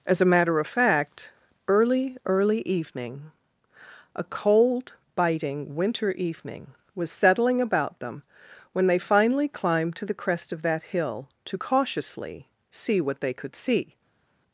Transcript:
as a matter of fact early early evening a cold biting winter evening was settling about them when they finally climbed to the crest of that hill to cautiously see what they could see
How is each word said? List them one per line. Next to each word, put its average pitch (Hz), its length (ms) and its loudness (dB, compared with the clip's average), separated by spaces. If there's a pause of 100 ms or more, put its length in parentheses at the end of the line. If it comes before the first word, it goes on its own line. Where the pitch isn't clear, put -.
as 185 140 2
a 185 60 4
matter 170 340 4
of 151 60 -2
fact 180 640 0 (360)
early 254 580 2
early 202 360 2
evening 143 720 -6 (840)
a - 80 -6
cold 240 680 2 (220)
biting 156 600 -2
winter 202 380 -2
evening 160 580 -8 (240)
was 170 160 -4
settling 240 500 4
about 185 380 -2
them 123 240 -10 (500)
when 185 140 2
they 180 100 4
finally 233 500 2
climbed 165 480 -2
to - 100 -8
the 196 80 -6
crest - 380 -4
of 160 120 -8
that 160 180 -2
hill 135 460 -4 (180)
to - 120 -8
cautiously 151 920 -4 (240)
see 202 300 0
what 135 180 -2
they 131 140 -2
could - 220 -12
see - 400 -2 (580)